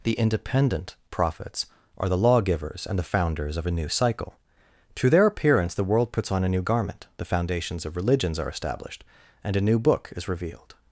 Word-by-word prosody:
The 115 - +1
independent 115 +4 0
Prophets - - -2 0.3
are 95 - -2
the 90 -1 +1
lawgivers 90 -7 +2
and 95 - -3
the - - 0
founders 80 -5 -2
of 85 +1 -5
a 90 - -1
new 80 -3 -3
cycle. 120 - 0 0.6
Through 130 - +3
their 185 +6 +8
appearance 145 - +3
the 100 - -1
world 110 +4 +2
puts 110 - -3
on 95 -1 +1
a - - +1
new 95 0 0
garment, 110 0 -2
the - - -6
foundations 85 -1 -3
of 80 +2 -8
religions 90 - +1
are 75 -6 -3
established, - - -7 0.4
and 100 -1 -3
a - - +3
new 110 +3 +3
book 115 - +2
is 90 - -8
revealed. 90 -2 -7
95 Hz, 190 wpm, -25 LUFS, 85-115 Hz, 0.6 s, their